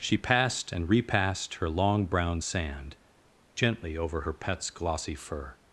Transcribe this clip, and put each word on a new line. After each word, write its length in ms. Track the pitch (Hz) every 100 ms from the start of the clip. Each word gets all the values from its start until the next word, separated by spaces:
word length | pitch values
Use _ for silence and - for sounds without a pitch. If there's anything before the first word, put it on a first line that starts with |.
She 160 | - 104
passed 540 | - 123 127 - -
and 180 | 87 82
repassed 640 | 117 117 104 95 92 -
her 140 | - 82
long 380 | 80 98 104 95
brown 340 | 92 85 85
sand 560 | - 95 78 69 69 - _ _ _ _ _
gently 440 | - 120 113 85 80
over 240 | 82 80
her 120 | 82
pet's 380 | 78 - 90 -
glossy 420 | - 85 80 -
fur. 460 | 78 - 76 71 - _